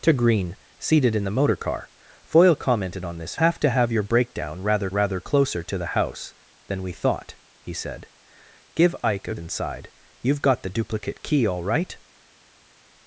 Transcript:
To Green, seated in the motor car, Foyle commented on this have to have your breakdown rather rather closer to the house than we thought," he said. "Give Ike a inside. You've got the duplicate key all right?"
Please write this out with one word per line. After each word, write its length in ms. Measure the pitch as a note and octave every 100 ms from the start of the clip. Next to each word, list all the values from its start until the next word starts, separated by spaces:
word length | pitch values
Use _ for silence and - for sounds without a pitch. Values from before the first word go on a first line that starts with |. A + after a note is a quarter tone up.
To 120 | -
Green, 440 | C3+ A#2+ A2 F2+ - - _
seated 360 | - D#3+ B2+
in 100 | G#2+
the 120 | G2 G#2+
motor 180 | C#3
car, 360 | G2 - A1+ - _ - -
Foyle 320 | - D#3+ F3+
commented 500 | D#3 - A2+ F#2 F2+
on 140 | F2 E2+
this 160 | E2
have 240 | - E3 -
to 100 | C#3
have 220 | A#2+ A#2+
your 100 | A2
breakdown 640 | G2+ A#2+ B2 - D2+ E2+
rather 260 | G2 G#2+ G2
rather 260 | G2 G2+ F#2
closer 460 | - C#3+ C#3 F2
to 140 | E2 F#2+
the 200 | F2 A2+
house 380 | D#2 - - - _ _ -
than 160 | F#2+
we 80 | F#2
thought," 420 | F2 C3 G2 - - _ _
he 140 | -
said. 360 | E2+ D2+ B1 - _ _ - - - _ -
"Give 180 | E3+ E3+
Ike 240 | A#2 G2+ -
a 80 | G#2
inside. 540 | E2 - D#2 B1+ - _ - _
You've 200 | A#2+ C#3+
got 220 | C#3+ B2
the 60 | F#2+
duplicate 540 | G#2+ A2 A2 - -
key 220 | - D3
all 200 | A2 F2+
right?" 320 | F2+ B2 F3+ - _ _ _ _ _ _ _ _ _ _